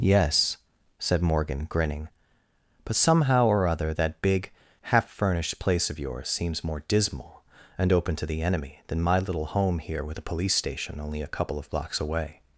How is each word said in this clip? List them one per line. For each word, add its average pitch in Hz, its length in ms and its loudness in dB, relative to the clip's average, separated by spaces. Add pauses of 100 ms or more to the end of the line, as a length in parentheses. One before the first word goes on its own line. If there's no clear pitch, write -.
"Yes," 92 540 4 (400)
said 85 240 0
Morgan, 78 440 2
grinning, 78 440 -2 (760)
"but 113 100 -4
somehow 135 500 4
or 104 220 4
other 80 260 0
that 80 300 -2
big, 95 280 0 (380)
half 117 180 4
furnished 90 520 -2
place 90 320 0
of 76 80 -8
yours 65 280 -8
seems 85 360 -4
more 78 240 -4
dismal - 560 -2 (340)
and 92 140 2
open 87 240 2
to 78 120 -4
the 80 140 -4
enemy 80 460 -2
than 82 140 -2
my 87 180 4
little 87 280 -2
home 95 320 0
here 76 260 -6
with 78 120 -8
a - 120 -10
police 87 260 -2
station 71 460 -6
only 76 200 -6
a 73 140 -8
couple - 240 -4
of 73 100 -10
blocks 73 300 -4
away." 76 440 -4 (160)